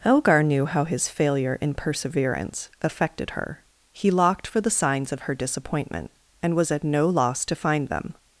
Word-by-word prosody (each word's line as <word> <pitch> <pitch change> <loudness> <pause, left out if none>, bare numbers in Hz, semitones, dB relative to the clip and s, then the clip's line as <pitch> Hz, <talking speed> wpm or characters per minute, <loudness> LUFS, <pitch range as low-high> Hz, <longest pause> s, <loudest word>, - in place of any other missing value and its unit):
Elgar 245 - +6
knew 140 -2 +2
how 145 -1 0
his 160 - 0
failure 140 -4 0
in 145 -1 -1
perseverance 135 -4 -3
affected - - -2
her; - - -8 0.3
he 200 - +1
locked 180 0 +3
for 225 - 0
the 225 +1 0
signs 135 -10 +2
of 140 -1 -7
her 140 - -1
disappointment, 135 +3 -5 0.3
and 170 0 0
was 170 -2 +2
at 150 -1 -1
no 150 0 +2
loss 125 -7 +1
to 170 - -2
find 150 -4 0
them. - - -6
150 Hz, 180 wpm, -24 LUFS, 135-170 Hz, 0.3 s, Elgar